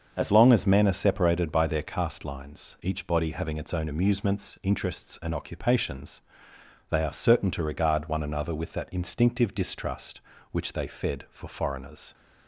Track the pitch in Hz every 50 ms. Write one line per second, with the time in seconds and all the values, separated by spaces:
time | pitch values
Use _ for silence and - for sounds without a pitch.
0 | _ _ _ 95 92 - 98 107 120 127 123 95 - 98 95 101 104 101 92 -
1 | - 101 - - 92 85 85 85 85 76 - 80 80 76 78 78 73 - - 90
2 | 87 78 - - - 78 69 67 67 71 73 - - - - _ - 92 90 -
3 | - - 85 82 82 80 73 - 85 78 78 78 76 - - 80 80 76 71 80
4 | 92 101 101 95 - 101 98 98 - - - - - 95 101 - - 92 - -
5 | - - - - - 82 82 73 - - - - - 120 127 117 - - 71 65
6 | - - - - _ _ _ - - - - - - - - _ _ _ 80 78
7 | 78 76 - - - 120 - - - 95 - - 80 78 73 - 82 80 76 76
8 | 76 78 78 78 76 73 76 76 76 85 80 78 80 - - 87 78 - - 90
9 | 87 - - - 120 120 123 - 120 98 - - 92 - - - - 78 65 -
10 | - - - - _ - - - - _ - 87 - - - 78 73 69 - -
11 | - 82 71 69 - _ _ - - 80 - - 80 71 69 67 65 69 76 -
12 | - - - _ _ _ _ _ _